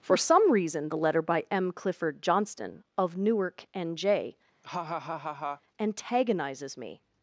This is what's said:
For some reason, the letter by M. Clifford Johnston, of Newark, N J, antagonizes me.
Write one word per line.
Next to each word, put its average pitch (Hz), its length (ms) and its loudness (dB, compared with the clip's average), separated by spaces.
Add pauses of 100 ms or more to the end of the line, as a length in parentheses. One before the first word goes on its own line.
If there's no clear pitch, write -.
For 277 160 4
some 370 340 6
reason, 160 380 2
the 156 80 -4
letter 156 240 4
by 165 300 0
M. 185 200 0
Clifford 160 520 -4
Johnston, 175 600 0 (140)
of 180 200 -2
Newark, 196 540 -2
N 170 240 -6
J, 180 400 0 (1400)
antagonizes 208 1000 -2
me. 110 280 -14 (200)